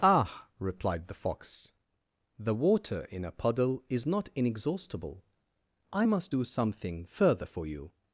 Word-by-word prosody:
"Ah," 190 - +6
replied 95 -2 -2
the - - -9
fox, - - -4 0.7
"the 110 0 +1
water 200 - +3
in 90 -1 -6
a 85 - -6
puddle 125 +5 +1
is 125 -2 0
not 200 +6 +1
inexhaustible. 135 - -2 0.7
I 205 +3 +4
must 195 -8 +3
do 130 -3 +1
something 110 -8 -2
further - - +4
for 85 - -7
you." 75 +1 -8
120 Hz, 140 wpm, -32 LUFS, -, 0.7 s, Ah